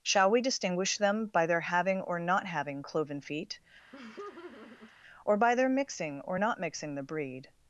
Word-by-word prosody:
Shall 195 Hz, -1 st, +6 dB
we 240 Hz, +2 st, +5 dB
distinguish 195 Hz, -8 st, 0 dB
them 205 Hz, +2 st, +1 dB
by 175 Hz, -5 st, +3 dB
their 170 Hz, 0 st, +2 dB
having 180 Hz, +2 st, +1 dB
or 175 Hz, -1 st, -4 dB
not 185 Hz, +4 st, +1 dB
having 145 Hz, -4 st, -5 dB
cloven 145 Hz, 0 st, -4 dB
feet, 150 Hz, +5 st, -8 dB, 1.7 s
or 210 Hz, -, +4 dB
by 235 Hz, +2 st, +5 dB
their 260 Hz, +1 st, +3 dB
mixing 185 Hz, -, -2 dB
or 185 Hz, +6 st, -5 dB
not 210 Hz, +4 st, 0 dB
mixing 155 Hz, -3 st, -6 dB
the 140 Hz, -, -6 dB
breed 135 Hz, -3 st, -8 dB
180 Hz, 165 wpm, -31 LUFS, 155-205 Hz, 1.7 s, Shall